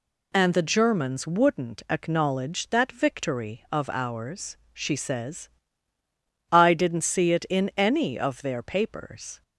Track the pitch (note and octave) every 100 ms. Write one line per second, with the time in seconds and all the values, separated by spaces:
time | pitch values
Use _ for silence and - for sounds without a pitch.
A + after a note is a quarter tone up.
0 | _ _ _ G3 F#3 F3 D#3+ A3 A#3 G#3
1 | C3 C3 - F3+ C#4 - A#2 A2 - D#3
2 | - D#3+ D3 C3 C3 F3+ - A#3 B3+ -
3 | D4 - - B2+ G#2+ A#2 _ D3+ B2+ B2+
4 | B2 A#2 A#2 F#3+ - - _ - - C#3+
5 | - B2 A#2+ E3 - _ _ _ _ _
6 | _ _ _ _ _ E3+ E3+ E3 F3+ E3
7 | - - F3 E3+ - F#3+ G3 - G3+ D4+
8 | G3+ A#2 C3+ B2+ C#3 B2 - F#3+ A3 -
9 | - G#2+ - - _